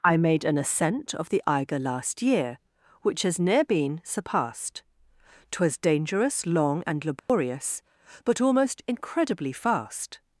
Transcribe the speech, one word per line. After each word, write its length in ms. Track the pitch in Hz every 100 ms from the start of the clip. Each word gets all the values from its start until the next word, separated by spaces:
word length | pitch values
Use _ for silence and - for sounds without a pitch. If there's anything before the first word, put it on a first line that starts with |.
I 140 | 175 165
made 260 | 165 160
an 120 | 156 147
ascent 560 | 143 - 160 254 -
of 160 | - 170
the 140 | -
Eiger 320 | - 143 135 143
Last 460 | 131 127 - -
year, 340 | 247 233 123 123 _ _ _ _
which 180 | 214 -
has 160 | 185 175
ne'er 260 | 175 240
been 380 | 311 185 143 156
surpassed; 760 | - - - 190 117 - - - _ _ _ _ _ - _
'Twas 260 | - 170 -
dangerous, 720 | 175 151 156 196 269 - 175
long, 340 | 165 143 151 -
and 180 | 151
laborious, 800 | 156 139 - 233 127 127 - - _ _ - -
But 160 | - 233
almost 400 | 262 262 269 - -
incredibly 680 | 240 - - 311 190 139
fast. 680 | 131 233 190 107 - - - _ _